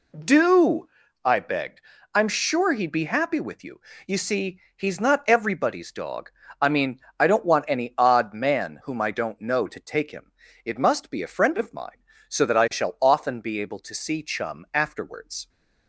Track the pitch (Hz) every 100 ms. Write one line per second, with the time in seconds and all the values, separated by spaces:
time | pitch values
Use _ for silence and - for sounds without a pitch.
0 | _ 156 160 294 349 370 294 123 - _
1 | _ _ 127 113 - 90 67 _ _ -
2 | _ 208 214 - - 320 381 240 170 160
3 | 151 220 220 294 120 82 78 - - -
4 | - 190 - 202 190 185 _ _ 196 180
5 | 240 285 - 226 214 180 123 95 85 -
6 | 78 60 - _ - - 143 147 135 127
7 | - _ 160 214 170 151 147 131 120 -
8 | 123 123 110 107 131 135 87 76 - 123
9 | 107 107 113 - 110 127 98 95 - 151
10 | - - _ _ - _ - 113 180 294
11 | _ - 85 - 226 339 220 - - _
12 | _ _ _ - 127 113 117 - 107 -
13 | 131 147 - 120 110 107 104 101 - 104
14 | - 156 - - 87 76 90 147 151 -
15 | 87 - - - - _ _ _